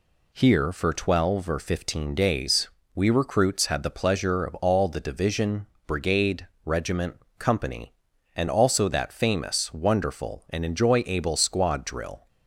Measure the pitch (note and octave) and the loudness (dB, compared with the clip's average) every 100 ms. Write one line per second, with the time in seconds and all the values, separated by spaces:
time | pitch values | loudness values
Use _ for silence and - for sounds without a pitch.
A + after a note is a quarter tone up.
0 | _ _ _ - C3 F2 C#2+ F2+ E2 D#2 | _ _ _ 2 4 6 2 0 -2 0
1 | - F2 E2 G2+ F2+ D2 - E2+ - E2 | 2 2 2 0 -2 -6 -2 -4 -4 -6
2 | D2 D2 G2 C#2+ C#2 - - _ _ - | -4 0 0 0 0 -2 -2 _ _ 0
3 | G2+ A#2+ C#3 - F#2+ - - D2 C#2+ - | 2 2 2 2 2 2 -2 -2 -4 -2
4 | F#2 F#2+ G2 F2+ E2+ - F2+ F#2 G2 D#2+ | 0 2 0 -2 -2 -2 2 2 2 -2
5 | D2 C#2 G2 G#2 G#2 G#2 G#2 _ - D2+ | -8 -2 -2 0 -2 -2 -8 _ -6 -4
6 | F2 G2 G2+ F2+ - _ D2+ E2 E2 F2+ | 0 2 2 -2 -10 _ -2 -2 0 -2
7 | F2 - _ _ - A2 C2+ A#1 A#1 _ | -2 -6 _ _ -2 0 -2 -8 -14 _
8 | _ _ _ - E2+ C#2+ C3 - G2+ C#2+ | _ _ _ -6 -2 2 4 4 2 0
9 | B1 - A#2 F#2+ A#1 - - D#2+ F#2 G#2+ | -4 -2 0 0 -2 -6 -6 0 2 2
10 | D2+ - A1 - - E2 E2 E2+ A#2 B2 | 0 -6 -10 -10 -8 -4 -4 0 2 2
11 | - F#2 E2 D2+ - F#2 F2+ C#2+ B1+ B1 | 0 -2 -2 -2 -2 0 0 0 -6 -10
12 | A#1 G1+ _ _ | -10 -14 _ _